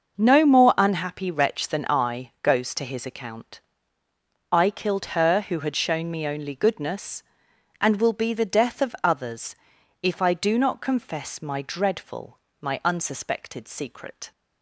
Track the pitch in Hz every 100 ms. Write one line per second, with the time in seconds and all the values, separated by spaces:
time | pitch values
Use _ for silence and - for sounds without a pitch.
0 | _ - 220 285 311 262 254 - 202 175
1 | 180 - 185 151 143 - - 151 - 143
2 | 120 120 127 _ - 127 123 - 131 131
3 | 131 - 120 113 - - _ _ _ _
4 | _ _ _ _ _ 170 185 - 214 196
5 | - 170 165 190 202 165 151 147 - 160
6 | 165 165 151 147 143 135 214 226 147 196
7 | - - _ _ _ _ _ _ 220 208
8 | 226 214 226 226 214 214 240 - 262 -
9 | 175 147 123 117 - - _ _ _ _
10 | 185 - 180 175 202 226 269 - - 262
11 | - 156 - - 151 139 139 170 196 185
12 | - - - _ _ _ 147 139 175 175
13 | - 139 - - - 127 - - 127 -
14 | - _ - _ _ _